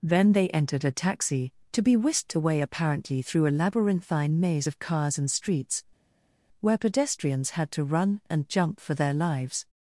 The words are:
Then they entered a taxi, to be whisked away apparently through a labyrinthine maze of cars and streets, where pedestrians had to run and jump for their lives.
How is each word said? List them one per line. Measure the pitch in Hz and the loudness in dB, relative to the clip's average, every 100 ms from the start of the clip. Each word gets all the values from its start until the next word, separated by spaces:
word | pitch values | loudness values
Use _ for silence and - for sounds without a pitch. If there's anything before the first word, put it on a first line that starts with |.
Then | 160 175 202 | 2 4 6
they | 202 185 | 4 2
entered | 156 143 143 | 0 0 0
a | 143 | 0
taxi, | - 180 - - 135 127 - _ | 0 -2 -2 -2 -2 -4 -10 _
to | - | 0
be | 220 | 4
whisked | 240 269 320 - | 4 2 -2 -2
away | 165 156 151 | -2 0 0
apparently | 143 - 160 143 - 131 | -2 -2 0 0 -2 -4
through | - 165 | -2 2
a | 151 | 2
labyrinthine | 147 180 233 208 180 - 156 147 160 | 2 0 2 0 0 0 0 2 2
maze | 180 156 147 | 2 0 -2
of | - | -6
cars | - 160 147 147 | -4 -2 -2 -2
and | 139 | -4
streets, | - - 160 131 - - _ _ _ _ _ _ _ | -4 -2 -4 -2 -8 -10 _ _ _ _ _ _ _
where | 214 220 | -2 0
pedestrians | 226 262 285 - 147 135 135 | 0 0 -2 -2 -2 -2 -4
had | - 151 | -4 -4
to | - | -4
run | 143 160 190 202 _ | -2 0 0 -2 _
and | 156 143 | -4 -2
jump | 190 165 - | -2 -2 -4
for | - | -6
their | 147 143 | -2 0
lives. | 143 170 139 131 - - _ | 0 0 -2 -4 -8 -12 _